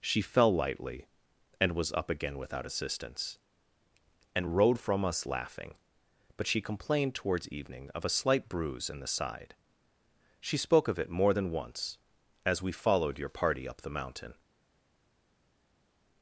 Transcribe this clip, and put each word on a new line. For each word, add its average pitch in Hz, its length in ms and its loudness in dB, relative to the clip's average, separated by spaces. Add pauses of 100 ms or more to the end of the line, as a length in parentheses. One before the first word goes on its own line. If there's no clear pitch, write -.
She - 200 0
fell 117 320 4
lightly, 67 520 -2 (540)
and 92 160 4
was 82 180 0
up - 160 -2
again 73 280 -4
without 65 280 -6
assistance, - 720 -8 (960)
and 87 220 0
rode 113 220 6
from 98 260 0
us 87 220 -2
laughing; 62 500 -6 (640)
but - 100 -2
she 110 140 2
complained 139 540 0
towards 92 340 0
evening 71 440 -10
of 82 120 -6
a 92 40 0
slight - 380 2
bruise 76 420 -4
in 69 120 -8
the 67 60 -8
side. - 480 -6 (840)
She - 180 -4
spoke 156 300 6
of 92 100 0
it 82 120 -2
more 95 240 4
than 95 200 0
once, 64 460 -6 (480)
as 92 160 2
we 92 100 -2
followed 82 460 2
your 71 100 -6
party 69 400 0
up - 140 -12
the - 80 -8
mountain. 65 460 -8 (1900)